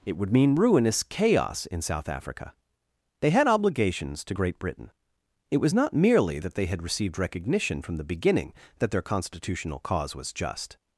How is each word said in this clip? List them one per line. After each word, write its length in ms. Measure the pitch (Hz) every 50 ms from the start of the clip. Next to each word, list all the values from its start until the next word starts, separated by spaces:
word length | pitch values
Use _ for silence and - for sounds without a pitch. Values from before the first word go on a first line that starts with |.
| _
It 120 | 104 85
would 140 | 80 101 95
mean 240 | 113 131 139 139 139
ruinous 480 | 156 214 247 208 135 113 110 110 - -
chaos 600 | _ - - 208 233 196 104 60 - - - -
in 140 | - - 85
South 280 | 82 - 85 78 78 -
Africa. 440 | 71 67 - 69 65 - - - _ _ _ _ _ _ _ _ _ _ _ _ _ _
They 100 | - 151
had 180 | 170 254 294
obligations 760 | 269 220 214 208 202 147 123 107 95 87 - 76 69 73 - -
to 80 | -
Great 280 | 98 95 95 90 85 _
Britain. 320 | 92 90 - - 58 - _ _ _ _ _ _ _ _ _ _ _ _
It 60 | 139
was 180 | 147 - 156
not 220 | 175 233 285 - -
merely 440 | 147 180 226 247 196 110 82 71
that 160 | 73 87 90 -
they 100 | - 98
had 160 | 82 98 85
received 360 | 82 85 - - 107 95 80
recognition 640 | - 92 87 - 90 85 113 170 208 - - 87 71
from 160 | - - 87
the 60 | 78 76
beginning 500 | 76 90 82 - 190 196 120 71 - - - - - _ _
that 100 | 123 104
their 120 | 110 95
Constitutional 800 | - - 107 95 87 - - 87 - - 90 - - 80 73 67
cause 360 | - - 92 82 71 71 -
was 160 | 69 64 -
just. 460 | - - 87 65 - - - - - _ _ _ _